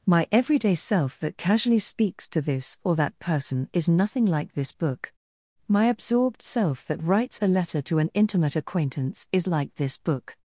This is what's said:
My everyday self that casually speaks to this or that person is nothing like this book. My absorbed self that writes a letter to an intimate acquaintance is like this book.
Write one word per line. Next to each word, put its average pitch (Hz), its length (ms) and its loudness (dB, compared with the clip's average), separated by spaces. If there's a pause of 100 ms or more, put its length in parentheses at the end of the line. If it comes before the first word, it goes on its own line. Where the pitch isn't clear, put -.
My 170 260 4
everyday 233 420 2
self 160 460 0
that - 180 -6
casually 226 400 2
speaks - 520 -2
to 160 120 0
this 139 420 -4
or 180 120 0
that 151 240 -2
person 139 520 -2
is 170 160 0
nothing 190 380 2
like 160 280 -2
this 139 180 -4
book. - 420 -6 (540)
My 208 180 2
absorbed 240 560 0
self 175 460 -2
that 160 160 -4
writes 196 360 0
a 208 80 2
letter 180 360 0
to 160 160 0
an 156 160 0
intimate 185 400 2
acquaintance 143 760 -4
is 185 160 0
like 151 280 -2
this 139 220 -2
book. - 400 -6 (200)